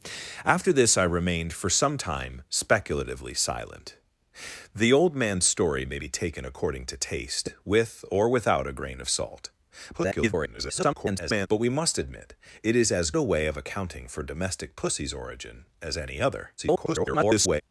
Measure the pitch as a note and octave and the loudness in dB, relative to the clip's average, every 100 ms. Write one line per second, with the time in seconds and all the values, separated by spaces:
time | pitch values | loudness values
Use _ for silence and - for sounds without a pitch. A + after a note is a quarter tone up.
0 | - - - - - E3+ F#3+ C#3 A#2 G#2 | -12 -12 -12 -4 2 4 6 6 6 6
1 | F2+ E2+ F2 E2+ E2 - E2 - C#3 C#3+ | 6 4 2 0 -2 -4 0 2 2 0
2 | - C#2+ B1+ B1+ - - - A2 - D2 | -4 -4 -6 -10 -6 -4 2 2 2 -2
3 | B1 B1+ B1 - - A#1+ G#1 G1+ - - | -2 -6 -6 -2 -2 -2 -8 -14 -18 -20
4 | _ _ _ - - - - G2 A#2 C3+ | _ _ _ -16 -14 -14 -14 2 6 8
5 | F3 C#3 A2 F#2 - - F2 C2+ C2 C#2 | 6 4 0 4 2 4 2 2 -4 -6
6 | D2+ - F2 - B1+ - E2 C2 B1+ C2+ | -6 -4 -4 -6 -12 -4 -4 -4 -10 -8
7 | - C2+ B1 - - - - G#2+ A2+ - | -6 -6 -4 -6 -6 -10 2 2 2 -6
8 | - G2 A2+ B2+ A#2 D#2+ C#2 B1+ C#2 B1+ | -2 2 4 2 2 2 0 -6 -8 -8
9 | C2 - A1 - - _ _ - - - | -4 -4 -4 -8 -20 _ _ -20 -14 -4
10 | E3+ - A2 F2+ C#2+ - - - D3 - | -2 0 0 0 -4 -8 -8 0 0 0
11 | G#2 F#2+ D#2+ A2 F#2+ G#2+ A#2+ C#3 E3 - | -2 -4 0 0 2 2 2 2 0 -2
12 | C#2+ A1+ - - - - A2 A#2+ A2+ G2 | -6 -10 -18 -20 -20 -4 0 2 4 2
13 | D#2+ D#3+ B2+ D#2+ D2+ C#2+ - G#2 F2+ - | 0 0 2 2 0 -4 -8 -8 -8 -10
14 | A#1+ - C#2 D2 F#2+ - - - F3+ - | -12 -10 -8 -6 -6 -6 -10 -6 -4 -4
15 | C#2+ C#2 B1 A#1+ A#1+ A1+ _ _ E2 D2+ | -6 -8 -10 -12 -16 -18 _ _ -8 -6
16 | C2+ C2+ C3 G1+ - - - E3+ - E3 | -6 -2 -2 -2 -12 -6 0 0 0 -2
17 | - C#3+ G#2 A2 F#2 D#2 _ | 0 2 4 4 4 0 _